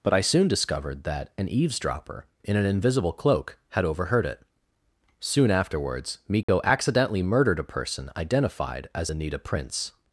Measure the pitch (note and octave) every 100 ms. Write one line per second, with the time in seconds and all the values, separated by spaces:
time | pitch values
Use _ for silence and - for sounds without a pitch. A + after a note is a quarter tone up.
0 | - F#2+ - D#3+ F#3+ G#2+ - D2+ D2 C#2
1 | E2 D2 C#2+ - G2 A#2+ D#3+ A#2 D2 C2
2 | - - - _ - G#2 G2 G2 A#2+ C3
3 | F2 - D3 D#2 - - _ - F2 D#2
4 | F2+ A#2+ D2 - _ _ _ _ _ _
5 | _ _ - C#3 B2 F#2+ - D2+ C#2 B1+
6 | - - - G#2 G#2 F#2 - C3+ - B2
7 | C3 G2 F2+ A#2+ B2+ E2 D2+ C2+ B1 -
8 | C2+ - D#2+ C3 C#3 - C2+ C2 - D#2+
9 | E2+ D#2 D#2 D2+ - F2 C2+ - - _
10 | _